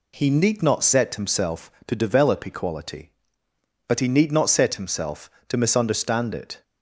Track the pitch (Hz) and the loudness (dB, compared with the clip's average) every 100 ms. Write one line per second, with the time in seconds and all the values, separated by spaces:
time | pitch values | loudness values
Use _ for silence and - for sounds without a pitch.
0 | _ - 143 143 202 214 156 - - 135 | _ -2 0 2 2 2 0 2 2 2
1 | 120 - 101 - 87 82 - _ - 110 | 2 -4 -4 -2 -2 -4 -12 _ -8 -4
2 | 113 123 143 95 - - 92 76 - 71 | 2 4 4 2 -4 -6 -6 -6 -10 -14
3 | 76 _ _ _ _ _ _ _ - 120 | -16 _ _ _ _ _ _ _ -4 -2
4 | 127 131 156 151 101 - 127 - 95 - | 2 2 4 2 2 2 2 0 -8 -6
5 | 78 76 - _ _ 123 117 123 113 107 | -6 -8 -14 _ _ 0 2 2 0 -2
6 | - 117 120 85 - - _ _ | -2 -2 -2 -6 -10 -20 _ _